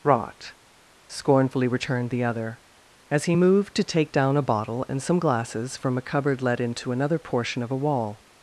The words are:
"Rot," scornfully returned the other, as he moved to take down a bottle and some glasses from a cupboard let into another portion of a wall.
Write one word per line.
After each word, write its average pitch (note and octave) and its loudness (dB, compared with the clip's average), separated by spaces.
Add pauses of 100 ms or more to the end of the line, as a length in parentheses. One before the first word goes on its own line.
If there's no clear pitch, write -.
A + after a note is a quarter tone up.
"Rot," - 0 (540)
scornfully C3 2
returned B2 -2
the B2 -2
other, A2+ -4 (520)
as D3 0
he E3+ 2
moved F#3 4
to G3+ 0
take D#3 0
down C#3 4
a C#3+ 2
bottle A#2 -2
and C3+ -4
some F3 0
glasses A#2+ -2
from B2+ -2
a B2 -4
cupboard C#3 -2
let B2 0
into A#2+ -4
another C#3+ 0
portion A#2+ -4
of A#2 -6
a C3+ -2
wall. C3 -2 (220)